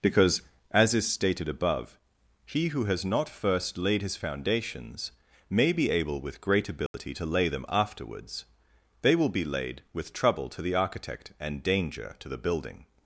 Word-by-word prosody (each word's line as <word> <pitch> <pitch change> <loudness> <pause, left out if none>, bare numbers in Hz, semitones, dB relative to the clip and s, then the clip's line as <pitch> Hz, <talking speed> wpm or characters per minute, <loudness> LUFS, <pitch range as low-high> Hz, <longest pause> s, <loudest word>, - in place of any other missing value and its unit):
Because, 95 -3 +6 0.3
as 110 +2 +7
is 110 -2 +3
stated 90 -6 +1
above, 75 -3 -1 0.5
he 160 +4 0
who 140 -7 -1
has 95 -1 0
not 150 +11 +1
first 90 -2 -1
laid 100 +3 +2
his 100 -2 -3
foundations 100 +12 -3 0.4
may 160 - +5
be 175 -2 +2
able 75 -4 0
with 70 0 -9
great 100 +1 +3
ability - - -6
to - - -6
lay 85 +2 +3
them 65 -4 -5
afterwards, 105 +1 -2 0.6
they - - +7
will 160 -3 +3
be 95 - -1
laid 65 -4 -4
with - - -7
trouble - - +2
to - - -10
the 90 +3 -1
architect 95 0 -2
and 75 -2 -6
danger 95 -3 -1
to - - -13
the - - -6
building. 80 -6 -4
95 Hz, 170 wpm, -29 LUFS, 80-105 Hz, 0.6 s, as